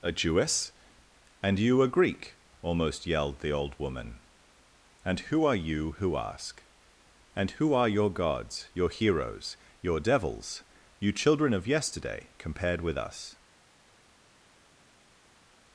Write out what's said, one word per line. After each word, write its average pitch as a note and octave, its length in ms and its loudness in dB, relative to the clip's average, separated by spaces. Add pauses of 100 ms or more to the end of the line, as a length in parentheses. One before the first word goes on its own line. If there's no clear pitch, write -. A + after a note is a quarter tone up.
'A F2 100 -2
Jewess? F2 580 2 (720)
And G2 160 2
you B2 240 6
a C3 40 4
Greek?' B2+ 500 0 (260)
almost E2+ 420 0
yelled D2 360 -2
the D2+ 100 -2
old C#2+ 260 -2
woman. B1 420 -8 (840)
'And F#2 140 0
who D#3 260 0
are C#3 100 4
you D#2+ 440 -2
who F2+ 180 0
ask? - 460 -10 (720)
And G2 160 -2
who D3+ 220 0
are B2 140 4
your G#2 240 2
gods, D2+ 640 -2
your F2 160 2
heroes, D2+ 680 0 (240)
your E2+ 180 0
devils, D2+ 640 -2 (360)
you G2+ 120 2
children D3 420 4
of F#2+ 140 -2
yesterday, - 720 -4
compared E2+ 440 -2
with E2 160 -2
us? - 420 -10 (2250)